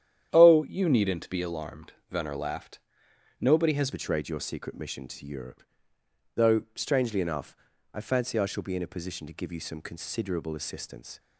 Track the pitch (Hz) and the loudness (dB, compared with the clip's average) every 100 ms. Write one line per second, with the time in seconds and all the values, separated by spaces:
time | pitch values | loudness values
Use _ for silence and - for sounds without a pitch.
0 | _ _ _ 165 170 156 143 170 180 123 | _ _ _ 10 10 10 4 -2 4 4
1 | 95 87 - 90 87 82 78 76 82 - | 4 0 -4 -4 -2 -4 -8 -12 -18 -20
2 | _ 87 76 71 73 76 - - _ _ | _ -4 -4 -4 -4 -6 -10 -20 _ _
3 | _ _ _ _ 123 160 165 143 135 80 | _ _ _ _ 2 4 4 0 -2 -4
4 | - 80 76 78 - 73 - - 76 - | -2 -2 -2 -6 -6 -8 -8 -10 -10 -10
5 | 65 - 71 69 62 - _ _ _ _ | -12 -12 -10 -10 -10 -16 _ _ _ _
6 | _ _ _ - 113 110 107 - - 135 | _ _ _ 2 4 4 0 -12 -2 0
7 | 120 104 87 76 - _ _ _ _ - | 0 -2 -2 -4 -6 _ _ _ _ -12
8 | - 127 120 113 98 - 92 92 85 87 | -2 -2 0 -2 -2 -4 -4 -4 -4 -6
9 | 90 - 76 80 82 85 - 78 - 85 | -8 -10 -12 -8 -8 -8 -8 -10 -10 -12
10 | - - 95 87 80 78 - 78 - 58 | -8 -6 -2 -4 -4 -8 -8 -10 -12 -14
11 | - - _ | -16 -20 _